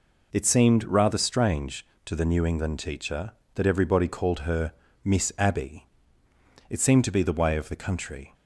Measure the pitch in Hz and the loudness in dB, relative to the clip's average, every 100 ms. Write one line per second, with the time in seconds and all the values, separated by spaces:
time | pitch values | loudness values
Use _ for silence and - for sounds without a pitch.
0 | _ _ _ 104 - 127 120 113 113 101 | _ _ _ -2 2 4 6 4 2 2
1 | 104 104 - 127 113 76 69 - _ _ | 2 0 -2 0 0 0 -6 -12 _ _
2 | - 80 82 87 82 82 78 76 80 69 | -8 -2 0 2 0 0 -4 -6 -8 -8
3 | - 73 104 _ _ - 95 92 87 92 | -8 -8 -8 _ _ 0 2 2 2 2
4 | 87 - 92 82 73 82 78 - _ _ | 2 -2 -4 -2 -2 -2 -4 -8 _ _
5 | 98 95 - - 101 - 67 78 _ _ | -2 0 -2 0 0 0 -8 -14 _ _
6 | _ _ _ _ _ - _ 117 - 131 | _ _ _ _ _ -20 _ -4 2 4
7 | 120 95 87 80 82 78 - - - 92 | 4 0 0 2 0 0 -4 -8 -6 -6
8 | - 69 67 _ | -6 -14 -16 _